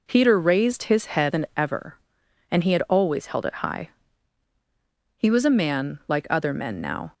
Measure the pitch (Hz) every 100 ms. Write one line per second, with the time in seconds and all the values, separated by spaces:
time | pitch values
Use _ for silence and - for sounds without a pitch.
0 | _ 247 247 202 165 185 240 240 - 220
1 | - 160 147 160 - - 151 - - -
2 | _ _ _ _ _ 180 180 175 - 185
3 | 185 143 - 120 - - 80 - - _
4 | _ _ _ _ _ _ _ _ _ _
5 | _ _ 214 240 285 247 156 139 139 143
6 | - 151 - 160 151 143 127 95 76 78
7 | 170 _